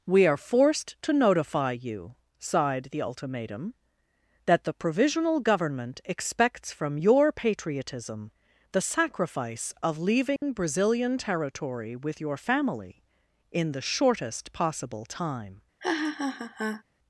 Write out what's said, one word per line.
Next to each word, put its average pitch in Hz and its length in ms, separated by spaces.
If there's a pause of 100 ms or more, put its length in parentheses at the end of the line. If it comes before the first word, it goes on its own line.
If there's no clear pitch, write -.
"We 190 200
are 147 120
forced - 640
to 320 100
notify 165 600
you," 117 420 (240)
sighed 135 520
the 151 100
ultimatum, 127 760 (720)
"that 175 180
the 156 100
Provisional 294 640
Government 151 680
expects - 680
from 147 260
your 247 360
Patriotism 131 1000 (400)
the 190 100
sacrifice 151 920 (100)
of 156 160
leaving 262 540
Brazilian 220 640
territory 135 760
with 147 260
your 147 160
family 180 680 (480)
in 160 220
the - 80
shortest - 720
possible 135 520
time." 113 560 (1500)